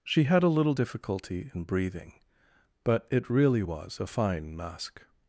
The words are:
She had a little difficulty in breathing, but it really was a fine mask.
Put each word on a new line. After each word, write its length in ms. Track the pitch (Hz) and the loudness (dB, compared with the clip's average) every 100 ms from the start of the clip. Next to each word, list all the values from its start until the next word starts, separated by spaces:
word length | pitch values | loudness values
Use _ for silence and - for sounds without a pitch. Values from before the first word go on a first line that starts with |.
She 200 | - - | 0 2
had 200 | 139 180 | 4 4
a 60 | 175 | 4
little 240 | 156 151 | 4 2
difficulty 800 | 131 120 - - 95 - 90 139 | 2 -2 -4 -6 -6 -4 -8 -6
in 120 | 90 | -10
breathing, 560 | 85 92 92 87 - _ _ _ _ _ _ _ | -2 0 0 -4 -16 _ _ _ _ _ _ _
but 240 | - 117 - | 0 0 2
it 180 | 127 - | -2 2
really 340 | 123 143 120 | 2 4 4
was 380 | 90 80 90 - | 0 -6 -10 -8
a 80 | |
fine 500 | 95 - 104 85 78 | -6 0 0 -2 -6
mask. 500 | 80 85 80 - - - _ | -10 -10 -10 -14 -14 -20 _